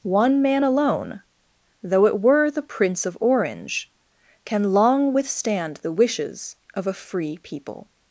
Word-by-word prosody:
One 225 Hz, +8 st, +3 dB
man 275 Hz, 0 st, +2 dB
alone, 280 Hz, +2 st, 0 dB, 0.6 s
though 190 Hz, +2 st, +4 dB
it 210 Hz, -1 st, +1 dB
were 295 Hz, +5 st, +5 dB
the 300 Hz, 0 st, -5 dB
Prince 190 Hz, -10 st, -1 dB
of 180 Hz, -, -6 dB
Orange, 250 Hz, +3 st, -1 dB, 0.5 s
can 205 Hz, -3 st, -1 dB
long 265 Hz, +7 st, +3 dB
withstand 215 Hz, -, -1 dB
the 165 Hz, -, -7 dB
wishes 230 Hz, +4 st, -1 dB, 0.2 s
of 195 Hz, -1 st, -6 dB
a 190 Hz, -, -1 dB
free 165 Hz, -4 st, -7 dB
people. 150 Hz, -4 st, -14 dB
215 Hz, 140 wpm, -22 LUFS, 190-270 Hz, 0.6 s, were